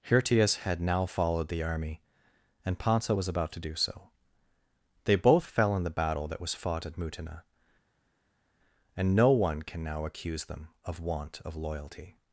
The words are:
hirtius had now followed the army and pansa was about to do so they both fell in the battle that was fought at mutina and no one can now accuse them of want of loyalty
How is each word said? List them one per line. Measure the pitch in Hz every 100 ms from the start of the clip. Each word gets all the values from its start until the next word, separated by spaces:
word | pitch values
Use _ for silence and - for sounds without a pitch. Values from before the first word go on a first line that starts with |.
hirtius | - 127 123 117 104 -
had | 98 85
now | 87 90
followed | 92 - 85 82 80
the | 85
army | 80 80 80 80 _ _ _ _ _ _ 95
and | 90
pansa | 113 113 -
was | 101 92
about | 87 80
to | -
do | 80
so | 78 - - - _ _ _ _ _ _ _ _ _
they | -
both | 98 123 170
fell | - - 104
in | 101
the | 85
battle | 82 80 76 78
that | 80
was | 87
fought | - 92 80
at | 80 82
mutina | 82 - 80 80 _ _ _ _ _ _ _ _ _ _ _ _ _ _ _ -
and | 95
no | 98 123
one | 131 90 76
can | - 82
now | 80 76
accuse | 78 - 85 80
them | - 80 80 _
of | - 82
want | 85 78 73 -
of | 82 80
loyalty | 78 76 73 - 76 _ _